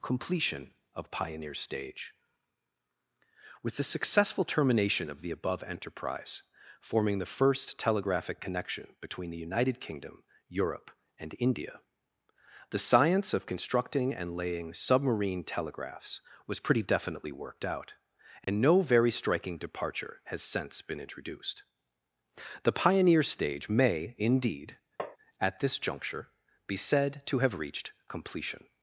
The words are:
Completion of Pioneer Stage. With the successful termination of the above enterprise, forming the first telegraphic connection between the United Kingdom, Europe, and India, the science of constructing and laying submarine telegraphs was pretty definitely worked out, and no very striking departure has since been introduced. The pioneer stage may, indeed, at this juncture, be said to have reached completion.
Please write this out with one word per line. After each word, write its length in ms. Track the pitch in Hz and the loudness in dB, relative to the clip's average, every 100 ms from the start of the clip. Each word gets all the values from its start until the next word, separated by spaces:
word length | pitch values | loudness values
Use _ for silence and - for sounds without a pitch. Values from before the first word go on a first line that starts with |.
Completion 720 | - 131 - 175 - 69 65 _ _ | -2 -4 -2 -2 -2 -4 -12 _ _
of 160 | - 82 | -12 -8
Pioneer 420 | - 80 80 76 | -4 -4 -4 -8
Stage. 600 | 71 - 69 67 - - _ _ _ _ _ _ _ _ _ _ _ _ _ - - | -6 -6 -6 -8 -12 -16 _ _ _ _ _ _ _ _ _ _ _ _ _ -20 -6
With 160 | 117 - | -6 -2
the 60 | |
successful 600 | 139 - - - 202 - | -2 0 4 4 4 0
termination 680 | 175 - 135 117 101 - 78 | 0 4 4 4 4 0 -2
of 100 | 73 | -6
the 80 | 85 | -6
above 320 | 78 92 92 | -4 -2 -4
enterprise, 800 | - 90 85 - 69 69 - - _ _ - - | -6 -8 -10 -6 -6 -6 -6 -8 _ _ -20 -20
forming 400 | - 113 107 101 | 0 2 2 0
the 80 | 95 | -4
first 500 | - 135 135 - - | 2 4 4 -4 -2
telegraphic 640 | 120 107 95 90 - 87 | 0 2 2 0 -2 -8
connection 560 | 98 90 - - - _ | -4 -4 -4 -8 -10 _
between 300 | - - 87 | -10 -8 -6
the 80 | 85 | -6
United 420 | 82 98 131 120 | -2 0 0 -2
Kingdom, 440 | - 73 - - _ _ _ | -8 -10 -10 -16 _ _ _
Europe, 400 | 87 87 73 - _ _ _ | -2 -2 -2 -12 _ _ _
and 160 | 80 - | -12 0
India, 440 | 123 90 - - _ _ _ _ _ _ - - - | 0 0 -6 -12 _ _ _ _ _ _ -20 -20 -6
the 80 | 104 | -4
science 520 | - 123 147 190 196 | 6 6 8 4 2
of 100 | 98 | -2
constructing 680 | - 90 - 123 - 139 127 | -2 -6 0 0 0 0 0
and 240 | 104 87 | -2 -4
laying 380 | 87 90 85 82 | -2 -2 -4 -4
submarine 680 | 80 - 131 139 110 101 92 | -6 4 4 4 2 0 -2
telegraphs 800 | 85 - 80 - 67 - - - - - - | -2 -4 -4 -6 -8 -8 -10 -10 -12 -20 -8
was 120 | 101 | -6
pretty 220 | - 120 | 2 2
definitely 500 | 101 95 - 78 76 | 4 0 0 -6 -8
worked 320 | 69 69 - | -8 -12 -6
out, 300 | 95 76 - - _ _ - - | -4 -4 -8 -20 _ _ -20 -8
and 180 | - 104 | -2 4
no 220 | 131 185 | 6 6
very 300 | 151 120 120 | 8 6 6
striking 480 | - - 85 95 82 | 2 0 0 -2 -6
departure 640 | 82 - 82 - - - | -8 -4 -4 -4 -8 -14
has 160 | - - | -10 -6
since 400 | - 98 71 - | -2 -4 -2 -6
been 180 | - 76 | -4 -8
introduced. 640 | 67 - 71 73 - - _ _ _ _ _ _ _ - - - | -8 -10 -12 -8 -8 -8 _ _ _ _ _ _ _ -18 -16 -2
The 80 | - | -2
pioneer 500 | - 175 196 185 165 | 4 4 6 8 6
stage 480 | 143 - 76 71 - | 4 0 -2 -2 0
may, 460 | 107 127 82 92 - | 4 4 2 -4 0
indeed, 600 | 110 127 127 71 76 - _ - - - _ _ | 2 4 2 -4 -12 -18 _ -10 -10 -10 _ _
at 220 | 95 - | -2 0
this 180 | 139 - | -4 -2
juncture, 500 | - 71 - 76 - _ _ _ - | -4 -4 -8 -10 -12 _ _ _ -8
be 120 | 98 | -4
said 480 | - 147 143 139 - | 2 2 2 -4 -2
to 140 | 127 | 2
have 160 | 131 92 | 2 0
reached 360 | 73 - - _ _ | -6 -8 -10 _ _
completion. 600 | 87 - 85 - - - _ | -10 -8 -8 -8 -10 -16 _